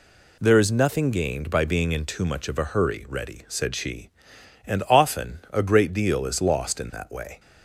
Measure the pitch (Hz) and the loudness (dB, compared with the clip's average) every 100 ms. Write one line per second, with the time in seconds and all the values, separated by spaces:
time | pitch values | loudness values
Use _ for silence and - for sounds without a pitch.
0 | _ _ _ _ 110 113 101 117 139 156 | _ _ _ _ 6 6 6 2 2 2
1 | 147 107 73 67 82 82 78 85 85 78 | 0 0 -2 -4 -2 0 0 0 0 -2
2 | 78 - 87 69 - 67 78 104 78 - | -6 -4 -4 -4 -6 -6 -4 0 0 -2
3 | - 65 62 53 - - 64 - - 58 | -8 -8 -8 -14 -12 -6 -6 -6 -8 -10
4 | - _ - - - _ - 98 - 127 | -14 _ -20 -20 -20 _ -6 -6 6 6
5 | 151 - 60 78 - 104 98 107 87 92 | 6 -2 -10 -12 -6 -4 4 4 4 0
6 | 104 69 67 69 92 71 62 - 60 57 | 0 0 -2 -2 0 0 -2 -8 -8 -10
7 | - 62 57 - _ _ | -12 -12 -12 -16 _ _